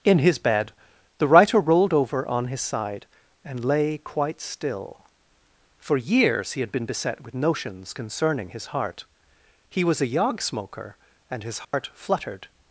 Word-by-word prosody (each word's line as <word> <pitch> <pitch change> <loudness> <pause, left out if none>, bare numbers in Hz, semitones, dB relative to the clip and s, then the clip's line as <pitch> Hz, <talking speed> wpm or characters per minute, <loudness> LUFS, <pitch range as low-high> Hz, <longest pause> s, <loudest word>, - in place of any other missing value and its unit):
In 195 -4 +7
his 175 +2 +4
bed 110 -2 +1 0.5
the 150 - +3
writer 180 +8 +9
rolled 175 +1 +4
over 135 -2 +1
on 120 0 -2
his 130 -1 -5
side 105 -2 -4 0.4
and 125 -3 -8
lay 150 +2 +1
quite 150 +1 -3
still. - - -7 0.8
For 150 - 0
years 225 - +2
he 135 - -4
had 115 - -4
been 125 -3 -3
beset 145 - -4
with 115 - -17
notions 130 - -3
concerning 125 - -3
his 85 - -11
heart. - - -5 0.6
He 180 - -1
was 165 -3 +1
a 135 - +2
yog - - 0
smoker - - -6 0.3
and 125 -4 -7
his 115 -2 -6
heart - - -5
fluttered. - - -4
140 Hz, 160 wpm, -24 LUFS, 115-160 Hz, 0.8 s, writer